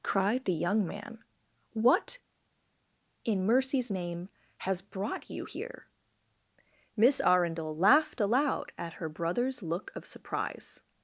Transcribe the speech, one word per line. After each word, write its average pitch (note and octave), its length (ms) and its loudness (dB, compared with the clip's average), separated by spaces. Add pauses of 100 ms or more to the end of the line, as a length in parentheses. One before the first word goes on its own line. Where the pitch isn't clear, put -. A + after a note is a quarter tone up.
cried F#3+ 420 0
the F3+ 80 2
young F3 340 0
man, - 360 -8 (500)
"what, A#3+ 440 2 (1080)
in F#3+ 220 0
mercy's B3+ 440 2
name, F3 380 -4 (300)
has F#3 240 -2
brought G#3 480 -6
you B2 160 -4
here?" - 420 -8 (1080)
Miss A#3 240 6
Arundel E3 560 2
laughed G#3 440 2
aloud A3+ 560 0
at E3+ 180 -6
her E3 140 -6
brother's F#3 540 -2
look E3 320 -4
of E3+ 100 -8
surprise. - 760 -4 (220)